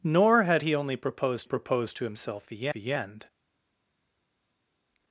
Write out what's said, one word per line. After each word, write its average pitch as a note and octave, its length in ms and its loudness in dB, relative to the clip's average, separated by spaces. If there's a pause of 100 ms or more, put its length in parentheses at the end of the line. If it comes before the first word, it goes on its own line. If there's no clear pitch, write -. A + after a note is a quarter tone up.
Nor G#3 400 6
had E3+ 200 4
he D3+ 140 0
only C#3+ 200 -2
proposed B2 540 -4
proposed B2 560 -2
to B2+ 80 -4
himself G#2+ 420 -8
the A#2 240 -8
the B2 220 -6
end. G#2+ 320 -8 (1900)